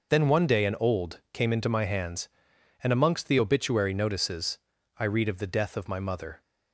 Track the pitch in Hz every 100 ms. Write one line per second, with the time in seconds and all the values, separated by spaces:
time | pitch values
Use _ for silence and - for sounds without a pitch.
0 | _ 151 147 156 170 110 101 104 117 107
1 | 87 - _ - 117 113 117 110 101 101
2 | 87 87 - _ _ _ _ _ 123 123
3 | 156 165 - 135 107 135 - 113 98 98
4 | 107 98 - 85 - - _ _ _ _
5 | 110 110 107 92 101 107 104 - 95 95
6 | 98 92 82 - _ _ _